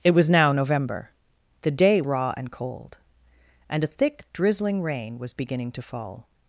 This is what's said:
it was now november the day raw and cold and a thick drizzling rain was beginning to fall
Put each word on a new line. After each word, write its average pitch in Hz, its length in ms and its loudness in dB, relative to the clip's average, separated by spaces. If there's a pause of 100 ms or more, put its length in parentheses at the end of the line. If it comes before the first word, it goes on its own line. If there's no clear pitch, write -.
it 180 80 4
was 165 180 4
now 160 220 6
november 139 600 -2 (500)
the 156 100 0
day 190 340 4
raw 131 320 -2
and 127 140 -8
cold - 460 -12 (720)
and 156 140 0
a 156 40 0
thick 285 460 -2
drizzling 202 480 0
rain 120 380 -6
was 123 160 -8
beginning 123 380 -6
to 127 100 -10
fall 113 440 -12 (220)